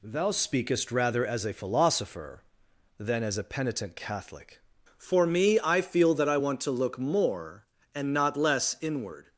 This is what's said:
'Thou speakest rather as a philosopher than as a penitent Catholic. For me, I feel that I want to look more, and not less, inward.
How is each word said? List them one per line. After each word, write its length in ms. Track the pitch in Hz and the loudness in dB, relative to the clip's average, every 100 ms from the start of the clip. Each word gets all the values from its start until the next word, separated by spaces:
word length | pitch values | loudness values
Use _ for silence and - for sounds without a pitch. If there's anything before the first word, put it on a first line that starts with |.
'Thou 280 | 107 135 190 | -6 -2 -2
speakest 600 | 202 - 135 120 123 - | -2 0 0 0 -2 0
rather 320 | 123 123 120 | 0 2 0
as 220 | 110 117 | -2 -2
a 80 | 101 | -4
philosopher 880 | 95 95 117 165 - 101 85 73 - _ _ _ _ _ - | -6 -2 2 4 2 -6 -10 -12 -16 _ _ _ _ _ -10
than 240 | 104 117 | -4 -2
as 140 | 110 101 | -2 -4
a 60 | |
penitent 520 | - - 131 - 95 | -6 -4 -4 -4 -8
Catholic. 640 | - - 101 - 76 - - _ _ _ _ | -10 -8 -8 -8 -18 -20 -20 _ _ _ _
For 300 | - 185 170 | 2 4 4
me, 320 | 175 196 214 | 4 4 4
I 180 | 156 180 | 4 0
feel 340 | 185 175 165 | 2 4 4
that 120 | 147 147 | 4 2
I 100 | |
want 260 | 147 139 135 | 2 0 -2
to 100 | - | -2
look 280 | 127 127 123 | -2 -2 -2
more, 680 | 131 196 165 92 80 98 _ _ _ | -2 2 0 -2 -8 -14 _ _ _
and 180 | 143 143 | -6 -2
not 240 | 143 143 143 | 2 2 2
less, 400 | 151 135 - - | 2 2 -2 -4
inward. 460 | 160 147 101 73 - | -6 -4 -6 -12 -18